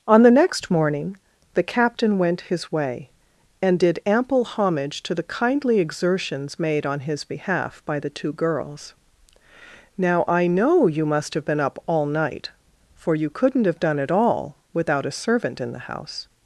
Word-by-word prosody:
On 220 +1 +9
the 245 - +11
next 295 - +4
morning 160 +3 0 0.4
the 180 - +2
Captain 235 -1 +1
went 180 0 -1
his 175 -3 -4
way, 140 -3 -4 0.5
and 185 -1 +3
did 175 -2 +2
ample 245 +5 +2
homage 165 -11 -2
to - - -3
the 170 -2 -6
kindly 245 -2 +1
exertions 175 -4 -2
made 155 -3 -1
on 140 +1 -3
his 150 +1 -5
behalf 185 -4 -5
by 150 -2 -3
the 145 - -6
two 150 0 -6
girls. 155 -2 -4 1.0
"Now 175 -2 +2
I 175 0 +3
know 245 - +4
you 155 -1 -1
must 150 +1 -2
have 155 -3 -3
been 150 -1 -1
up 135 -3 -2
all 160 -4 0
night, 155 +1 -3 0.5
for 165 - -1
you 155 -1 -1
couldn't 260 - +1
have 170 -1 0
done 155 -4 0
it 135 - -3
all 200 - +1 0.2
without 155 -4 0
a - - -4
servant 230 - -2
in - - -5
the - - -12
house." - - -10
170 Hz, 175 wpm, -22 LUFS, 150-205 Hz, 1.0 s, the